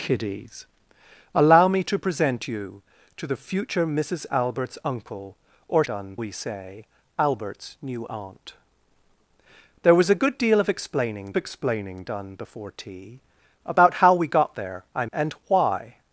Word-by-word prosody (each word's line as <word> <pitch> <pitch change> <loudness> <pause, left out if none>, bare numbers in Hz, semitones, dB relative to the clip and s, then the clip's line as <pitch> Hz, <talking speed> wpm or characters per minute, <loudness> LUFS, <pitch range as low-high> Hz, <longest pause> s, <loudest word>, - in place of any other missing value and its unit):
'Kiddies, 105 -6 -5 0.7
allow 165 +4 +8
me 190 0 +1
to 200 +2 -2
present 155 - -1
you 100 -4 -8 0.4
to - - -8
the - - -2
future 190 -3 -3
Missus 155 +1 -4
Albert's 125 +1 -2
uncle, 100 -8 -8 0.3
or 160 -2 +3
done 100 -7 -8
we 110 -4 -8
say 100 +2 -10 0.3
Albert's 130 -9 -3
new 125 -4 -8
aunt?' 100 -4 -12 1.3
There 170 - +8
was 180 +2 +4
a 200 - +7
good 275 -1 0
deal 225 -4 +4
of 205 0 +2
explaining 105 - -4
explaining 95 -5 -5
done 95 -1 -9
before 105 -1 -13
tea 100 +6 -15 0.5
about 180 -1 +6
how 180 0 +7
we 170 -4 -1
got 155 0 +1
there, 95 -1 -9
I 125 - -2
and 150 0 -2
why. 190 -2 +1
125 Hz, 140 wpm, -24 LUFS, -, 1.3 s, allow